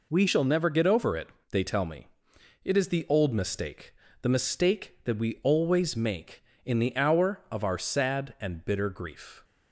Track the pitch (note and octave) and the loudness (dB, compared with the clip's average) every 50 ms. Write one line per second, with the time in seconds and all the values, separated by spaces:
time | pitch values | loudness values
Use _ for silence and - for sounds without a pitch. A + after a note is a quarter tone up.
0 | _ _ D3+ F#3 G3+ F3+ - F#3 C#3 C3 D3 E3 D#3+ E3+ D3 D#3+ E3 F3+ G#3+ A#3+ | _ _ 2 2 2 4 4 2 2 4 2 2 2 2 2 2 4 4 2 2
1 | - A#2 E2 D#2+ D#2 - _ _ _ _ - G2 F#2 - - G2+ F#2 E2 D#2 C2+ | 2 0 -2 -2 -6 -10 _ _ _ _ -2 -2 -2 0 -2 -2 -2 -4 -8 -12
2 | - - _ _ _ _ _ _ - - _ _ _ - F#3 G3+ F#3 F#3+ F3 E3+ | -16 -20 _ _ _ _ _ _ -20 -20 _ _ _ 0 0 0 2 0 -2 -4
3 | D#3+ - D3+ D3+ D3+ C#3+ A#2 G#2+ F2+ - - - E2 D2 C#2 - - - _ _ | 0 2 2 4 4 2 2 -2 -2 -4 -6 -8 -8 -10 -10 -14 -20 -20 _ _
4 | _ _ _ _ - B2 B2+ B2+ - - - - F3 F3+ G#3+ - - - _ _ | _ _ _ _ 0 0 0 0 0 -4 -4 0 0 0 0 -2 -6 -20 _ _
5 | _ B2 A2+ G#2 A2+ A2+ A2 - - C3+ D3+ D#3+ E3 E3 F3+ F3+ F3+ - - A#2 | _ -4 -4 -2 -2 -4 -4 -2 0 2 2 2 2 2 0 0 0 -2 -2 -2
6 | A2+ A2 G2 E2 D#2+ - - - _ _ _ _ _ B2 A#2+ A#2 A#2 B2+ - B2+ | -2 -2 -4 -6 -10 -16 -20 -20 _ _ _ _ _ -2 0 0 0 0 2 2
7 | C#3 D3+ D#3+ E3+ F3+ F#3+ G3+ - _ _ - G#2+ G#2 F#2+ F#2 F2+ - - - C#3 | 2 4 4 4 2 0 -2 -6 _ _ -6 -4 -2 -2 -2 -2 -4 -4 -2 -2
8 | C3 C3 C3+ C#3 C#3 C3 - _ G#2+ F#2+ F2 E2 - - G2+ G2 G2+ G2+ F#2+ - | 0 0 -2 -4 -6 -8 -12 _ -8 -8 -8 -6 -4 -4 -2 -2 -2 -4 -4 -8
9 | F2+ D#2+ C#2+ - - - - - _ _ _ _ _ _ | -12 -12 -12 -16 -20 -20 -20 -20 _ _ _ _ _ _